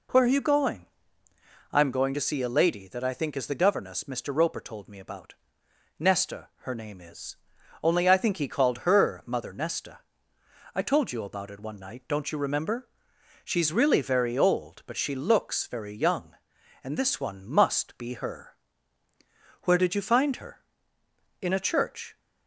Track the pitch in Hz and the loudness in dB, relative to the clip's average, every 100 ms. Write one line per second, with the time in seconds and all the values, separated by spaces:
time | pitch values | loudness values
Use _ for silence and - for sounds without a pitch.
0 | _ 254 247 277 247 294 269 98 - _ | _ 4 6 2 2 2 2 -4 -12 _
1 | _ _ _ _ _ - _ 143 147 123 | _ _ _ _ _ -20 _ 2 2 2
2 | 135 143 - 143 123 127 180 110 95 123 | 0 0 -2 -2 0 4 2 0 -10 -4
3 | 127 127 156 139 - 135 185 160 92 92 | -4 -2 -4 -4 -4 2 2 2 -8 -10
4 | - 127 - 139 165 120 - 107 98 98 | -8 -8 -4 2 2 0 -10 -12 -12 -14
5 | 92 98 - - _ _ _ _ _ _ | -10 -12 -12 -20 _ _ _ _ _ _
6 | 170 185 - 98 - _ - 120 107 95 | 2 2 -2 -8 -12 _ -8 -6 -8 -12
7 | 85 82 - - _ _ - - 165 175 | -16 -14 -16 -16 _ _ -20 -2 2 4
8 | 180 185 220 185 139 - 127 113 175 202 | 4 4 4 0 -2 2 2 2 4 4
9 | 139 90 - 123 110 98 165 - - - | 4 0 -4 -4 -4 -6 -6 -6 -12 -20
10 | _ _ _ _ _ _ - - 202 294 | _ _ _ _ _ _ -8 -6 0 0
11 | 247 120 101 101 101 101 107 104 95 117 | 2 -4 -4 -6 -8 -8 -10 -10 -12 -14
12 | _ 147 147 147 139 143 160 240 _ _ | _ -4 -2 -4 -2 -2 -2 -4 _ _
13 | _ _ _ _ - 175 147 175 302 208 | _ _ _ _ -4 -2 0 2 4 2
14 | 127 127 120 123 185 123 78 - - 113 | 4 0 2 2 2 2 -4 -18 -12 -8
15 | - 131 165 220 - - - 120 104 107 | -6 -4 2 2 2 -8 -6 -6 -8 -2
16 | 160 160 - _ _ _ _ _ 135 160 | 0 0 -8 _ _ _ _ _ -6 -2
17 | 262 - 123 98 98 185 185 - - _ | -2 -2 -6 -6 -2 2 2 0 -6 _
18 | 120 120 123 76 78 _ _ _ _ _ | -10 -6 -6 -8 -14 _ _ _ _ _
19 | _ _ _ _ _ _ - 175 180 202 | _ _ _ _ _ _ 2 2 2 0
20 | 190 247 285 247 82 - _ _ _ _ | 2 2 2 -4 -10 -16 _ _ _ _
21 | _ _ _ _ 180 185 - 320 - - | _ _ _ _ -2 -2 0 0 -2 -6
22 | - - _ _ | -18 -18 _ _